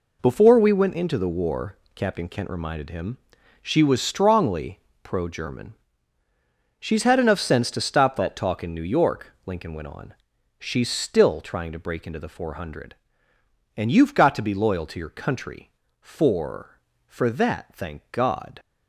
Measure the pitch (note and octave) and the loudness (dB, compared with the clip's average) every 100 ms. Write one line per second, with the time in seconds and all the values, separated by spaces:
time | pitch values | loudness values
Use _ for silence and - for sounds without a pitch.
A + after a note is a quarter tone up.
0 | _ _ B2+ - A3 B3 G#3 G3 F#3+ E3+ | _ _ -2 6 8 8 6 4 0 0
1 | F3 A#2 F#2 E2+ E2+ C2 G2 - _ - | -4 -2 -2 -2 -2 -4 -8 -14 _ -6
2 | G2 - F2 - G2 F2+ D#2+ D#2+ D2 E2 | -6 -6 -10 -8 -8 -6 -8 -8 -10 -8
3 | F2+ B2+ _ _ _ _ - D#3 D3+ B2 | -10 -10 _ _ _ _ -2 2 4 2
4 | - - G3+ A3 C#3 E2+ B1+ F#2+ _ _ | 0 2 4 4 2 -2 -6 -12 _ _
5 | - G2 F2 E2 D#2+ B1 G#1 - _ _ | -8 -6 -6 -8 -10 -10 -16 -20 _ _
6 | _ _ _ _ _ _ _ _ - A3 | _ _ _ _ _ _ _ _ -2 0
7 | A#3+ C4 A#3+ G3 - C3 A#2+ - - D3 | 4 4 4 2 2 2 2 -4 -2 2
8 | C3 - F#2 - G2 E2+ F2 E2 E2+ C#3+ | 2 2 -4 -2 -4 -4 -8 -8 -2 2
9 | C#3+ - - _ - F2 E2+ D#2 D2 G1+ | 0 0 -14 _ -12 -10 -10 -12 -12 -14
10 | - - _ _ _ _ - B2+ A#2+ - | -18 -20 _ _ _ _ -6 -2 -2 -4
11 | - A3+ F3 D2+ - F#2+ E2 D#2+ F2 E2 | 0 4 4 4 -8 -8 -8 -8 -8 -8
12 | - D#2+ D#2+ - E2 D#2 E2 D2+ - - | -8 -12 -12 -10 -10 -8 -12 -12 -16 -20
13 | _ _ _ _ _ _ _ - A2 F#3 | _ _ _ _ _ _ _ -6 2 4
14 | C#4 - D3 - G#2+ G2 A2 F2+ D#2+ F#2 | 4 6 4 4 -4 0 0 0 -4 -10
15 | D#2+ - - B2+ - - _ _ _ _ | -12 -8 -6 -6 -8 -16 _ _ _ _
16 | _ - D3+ F2+ C#2+ G1+ - _ _ _ | _ 0 0 0 -6 -10 -16 _ _ _
17 | _ - A#2+ B2 A#3+ A2 - - E2+ D2 | _ -4 -2 0 -2 -2 -10 -12 -10 -10
18 | _ - B2 - - - _ _ | _ -2 -2 -2 -10 -20 _ _